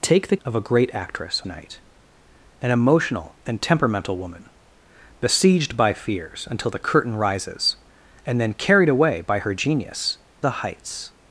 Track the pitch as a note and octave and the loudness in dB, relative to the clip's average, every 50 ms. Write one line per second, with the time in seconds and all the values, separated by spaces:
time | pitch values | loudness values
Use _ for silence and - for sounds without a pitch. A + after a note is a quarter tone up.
0 | - - D#3+ G3 - - D3 - _ C3 A2+ A2+ - - A#2+ A#2+ B2 A#2+ - G#2 | 2 4 2 2 2 0 -4 -2 _ -4 -4 -4 -2 2 2 2 2 2 -2 -8
1 | F2+ - - - E2 E2 - - - G2 E2+ - D2+ - - - - _ _ _ | -8 -8 -10 -10 -8 -8 -8 -8 -8 -10 -12 -12 -16 -18 -20 -20 -20 _ _ _
2 | _ _ _ _ _ _ _ _ _ - _ - - B2 B2 A#2+ A#2 B2+ D#3 E3 | _ _ _ _ _ _ _ _ _ -20 _ -6 -2 0 2 4 4 4 4 4
3 | D#3 - A#2+ F#2 D#2+ - - _ _ - A#2 G2+ - - E3+ D#3 C#3+ A#2 G#2+ G2 | 2 0 -4 -6 -6 -10 -20 _ _ -6 -6 -6 0 0 2 2 2 0 0 -2
4 | F#2 - F#2+ F2+ F#2 F2 E2+ E2+ - - _ _ _ _ _ _ _ _ _ - | -2 -4 -6 -4 -6 -10 -12 -16 -20 -20 _ _ _ _ _ _ _ _ _ -20
5 | - - - _ - A#2+ - - - F#3+ F#3 F3 D3 - - A#2 A#2 G#2+ F#2+ - | -20 -20 -10 _ -2 0 2 4 6 6 6 4 0 -2 0 2 2 2 2 -2
6 | - - G#2 F2+ E2 - - - - - A#2 G#2 - A#2 - - - - - D#3 | -4 -4 -4 -4 -6 -10 -14 -14 -10 -8 -8 -4 -4 -4 -6 -4 -4 2 2 2
7 | - A#2+ A2 G#2+ G#2+ G2 G2 F#2+ - - - - - - - - _ - _ _ | 2 2 -2 0 0 0 0 -2 -6 -8 -10 -2 -2 -4 -4 -4 _ -20 _ _
8 | _ _ - - - - B2 A#2+ A#2 A2 G#2+ - - - G3 G3+ F3+ D#3 C3+ B2+ | _ _ -20 -12 -6 -2 0 0 0 0 -2 -4 2 4 6 6 8 6 6 4
9 | D#3 D#3+ A2 E2 E2+ - G#2 G2+ - G#2+ G2 F#2 - C#3 D#3 C3+ F2+ - - - | 4 2 2 -2 -2 -2 -2 -2 0 -2 -4 -2 0 0 0 0 -2 -6 -10 -6
10 | - - - - _ _ _ _ - C#3 B2 - - G2 - - _ - - - | -6 -6 -6 -8 _ _ _ _ -4 -4 -4 -2 -8 -8 -8 -10 _ -14 -12 -12
11 | - - _ _ _ _ | -14 -16 _ _ _ _